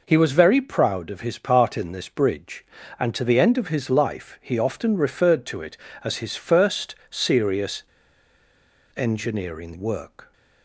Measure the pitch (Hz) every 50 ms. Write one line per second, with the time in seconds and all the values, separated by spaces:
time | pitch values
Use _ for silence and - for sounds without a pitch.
0 | _ - 160 156 160 143 135 156 175 185 240 277 262 - - - 143 110 98 92
1 | 82 85 101 90 113 120 110 - - - 127 127 120 110 - 127 95 82 92 92
2 | - - _ - 143 127 82 71 - - - - _ _ - - - - - -
3 | 143 120 107 - 123 117 120 120 151 226 247 262 202 - 156 147 127 - 127 143
4 | 143 98 73 67 - - - _ _ - 131 113 113 135 - - - 226 214 185
5 | 151 143 - - 180 175 165 139 123 - - 92 78 76 - _ - - - -
6 | - 120 - - 113 110 - - - - 170 175 196 202 - - - - - _
7 | _ _ - - - - 147 120 107 101 95 98 101 95 - - _ _ _ _
8 | _ _ _ _ _ _ _ _ _ _ _ _ _ _ _ _ _ _ _ -
9 | 127 117 110 107 110 120 107 107 90 87 80 80 85 82 82 87 98 113 104 82
10 | - - _ - - _ _ _ _ _ _ _